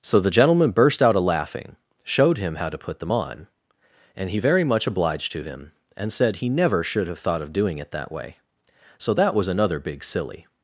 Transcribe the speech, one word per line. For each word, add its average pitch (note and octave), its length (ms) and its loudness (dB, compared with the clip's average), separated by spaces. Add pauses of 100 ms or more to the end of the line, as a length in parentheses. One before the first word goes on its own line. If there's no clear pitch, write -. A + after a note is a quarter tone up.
So - 180 4
the F#2+ 120 2
gentleman D3+ 400 6
burst B2+ 300 4
out A#2 140 6
a G2 40 2
laughing, E2+ 560 -2 (280)
showed D#3 340 2
him F2 180 -4
how D#2+ 140 -6
to D#2 80 -8
put - 220 -10
them D#2+ 140 -4
on; D#2+ 360 -4 (680)
and F#2 140 -6
he G#2 100 -2
very E3+ 240 2
much A#2 220 0
obliged E2+ 480 -2
to D2+ 100 -8
him, C#2+ 280 -12 (240)
and G#2+ 160 -6
said A2+ 260 0
he B2 120 -4
never C3 320 2
should F2+ 260 -2
have E2+ 120 -8
thought E2+ 220 -2
of D2+ 100 -10
doing F#2 260 0
it C#2+ 140 -12
that D2 200 -8
way. C2 260 -12 (600)
So A#2 160 -2
that F3+ 200 2
was G2 140 2
another F#2 320 0
big C#2+ 240 -8
silly. C#2 420 -6 (180)